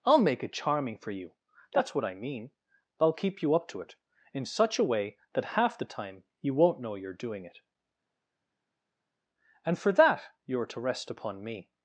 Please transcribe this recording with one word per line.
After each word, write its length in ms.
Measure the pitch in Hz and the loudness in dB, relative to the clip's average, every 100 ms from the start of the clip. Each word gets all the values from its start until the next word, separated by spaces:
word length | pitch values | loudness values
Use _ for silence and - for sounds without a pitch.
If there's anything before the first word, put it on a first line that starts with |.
I'll 140 | - 302 | 6 6
make 240 | 180 123 | 6 2
it 100 | 104 | -4
charming 440 | - - 147 131 107 | -4 0 0 -2 -8
for 140 | - | -8
you 200 | 98 87 _ _ - _ | -8 -10 _ _ -20 _
that's 220 | 277 - | -2 0
what 80 | - | -2
I 100 | 107 | -4
mean; 380 | 92 123 127 120 _ _ _ _ _ | -6 -10 -10 -12 _ _ _ _ _
I'll 140 | 160 | 2
keep 280 | 160 196 185 | 2 -4 0
you 140 | 151 | 2
up 120 | 165 - | 2 0
to 120 | 95 | -12
it 140 | 85 - _ _ _ | -12 -16 _ _ _
in 120 | 139 | -8
such 320 | 123 - 220 - | -8 0 0 2
a 60 | |
way 340 | 180 110 104 _ _ | 2 0 -2 _ _
that 220 | - - | -6 -2
half 220 | - 240 - | 0 0 -2
the 80 | |
time 380 | - - 101 95 _ _ | -10 -8 -12 -14 _ _
you 120 | 139 | -4
won't 280 | 135 175 147 | 4 4 4
know 140 | 117 | -8
you're 180 | 101 95 | -8 -8
doing 320 | 92 120 104 | -8 -8 -8
it. 140 | 87 - _ _ _ _ _ _ _ _ _ _ _ _ _ _ _ _ _ _ _ _ - | -10 -18 _ _ _ _ _ _ _ _ _ _ _ _ _ _ _ _ _ _ _ _ -4
And 120 | 170 | 0
for 140 | 202 | 2
that 320 | 190 311 - - _ - | 6 6 6 -8 _ -4
you're 200 | 127 110 | -4 -2
to 120 | 127 | -4
rest 300 | 127 120 - | -4 -4 -8
upon 340 | 117 110 98 | -8 -8 -8
me. 260 | 107 107 - _ | -10 -10 -14 _